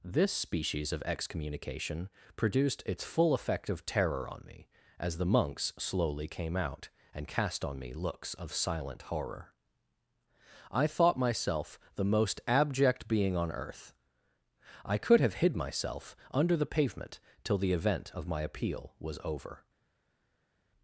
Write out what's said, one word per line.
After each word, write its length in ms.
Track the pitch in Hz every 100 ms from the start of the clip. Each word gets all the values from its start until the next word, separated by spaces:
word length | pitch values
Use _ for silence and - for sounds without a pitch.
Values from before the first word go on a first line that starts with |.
This 300 | 92 110 196
species 580 | - - 85 76 76 76
of 120 | 80
excommunication 1040 | - 76 - 82 76 73 - 67 - 80 95 _ -
produced 460 | - 110 131 139 - -
its 160 | 92
full 320 | - - 170
effect 340 | 139 - 101 -
of 160 | 90
terror 420 | - 107 87 69 60
on 160 | 50
me. 220 | - 50 - _ _ _
As 180 | 90 82
the 80 |
monks 480 | 87 117 76 69 - -
slowly 480 | - 92 80 73 -
came 280 | - 80
out, 340 | 90 76 67 - _ _
and 160 | - 78
cast 380 | - 104 -
on 140 | 73 69
me 120 | 64
looks 440 | 80 85 - -
of 180 | - 82
silent 500 | - - 82 69 60
horror, 520 | - 80 65 50 - _ _ _ _ _ _ _ _ _ - - -
I 160 | 113
thought 320 | 151 - 170 127
myself 600 | 123 117 - 78 - - -
the 100 | -
most 340 | 101 107 107 - -
abject 600 | 127 147 131 135 - -
being 280 | 110 95
on 160 | 90 85
earth; 440 | - 69 - - _ _ _ _ _ _ _ - -
I 140 | - 104
could 200 | - 233
have 160 | 123
hid 200 | - 175
myself 600 | 104 69 - - 64 - - -
under 260 | 131 170
the 120 | 165 147
pavement 520 | - 135 78 - - _ _
till 140 | - 101
the 160 | 95
event 380 | 87 101 87 -
of 160 | 85 82
my 160 | 78
appeal 520 | 76 - 104 73 - _
was 220 | 78 -
over. 420 | - 73 - - _ _ _ _ _ _ _ _ _ _ _ _